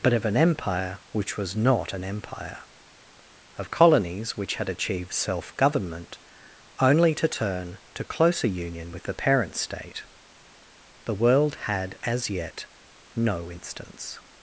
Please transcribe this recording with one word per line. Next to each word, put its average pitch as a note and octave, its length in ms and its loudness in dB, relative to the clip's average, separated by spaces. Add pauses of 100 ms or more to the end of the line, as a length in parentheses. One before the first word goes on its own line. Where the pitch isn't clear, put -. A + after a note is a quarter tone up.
But A#2 100 4
of A2+ 120 0
an G#2+ 120 2
empire F#2+ 600 2 (120)
which - 260 -2
was F#2+ 180 -4
not G#2+ 380 2
an F#2 120 -6
empire, F#2+ 560 -8 (960)
of F#2+ 120 -8
colonies A2 680 4
which G2 160 -4
had G2 160 -4
achieved F#2 420 -4
self - 460 -4
government F#2+ 600 -2 (640)
only D#3 360 6
to D#3+ 120 0
turn F#2 500 -2 (160)
to A2+ 120 -8
closer E3+ 420 2
union E2+ 460 -4
with F2 120 -12
the F#2+ 100 -6
parent C3 420 2
state, - 480 -8 (1000)
the A2 100 -4
world C3 480 4
had F#2+ 420 -4
as A#2+ 260 -2
yet E2+ 360 -6 (500)
no F2+ 340 0
instance. - 720 -12 (220)